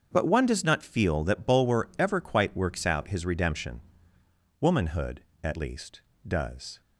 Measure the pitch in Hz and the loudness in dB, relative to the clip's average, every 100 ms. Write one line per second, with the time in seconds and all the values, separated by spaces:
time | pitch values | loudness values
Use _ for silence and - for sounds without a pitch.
0 | _ 180 160 226 254 208 160 156 - - | _ 0 4 2 4 2 2 0 0 2
1 | 95 76 80 - - 131 123 117 - - | 2 2 0 -2 2 2 4 0 -2 -2
2 | 190 190 - 113 101 90 92 - 90 76 | -2 -2 0 0 0 0 -2 0 -2 -2
3 | 73 95 87 85 85 76 67 60 - _ | -2 -4 -2 0 0 -2 -8 -12 -18 _
4 | _ _ _ _ _ _ 156 165 80 80 | _ _ _ _ _ _ 2 2 0 -4
5 | 65 62 _ _ 80 76 69 71 - - | -6 -10 _ _ -6 -4 -6 -8 -16 -20
6 | _ _ - 90 62 64 - - _ | _ _ -4 -4 -4 -8 -16 -18 _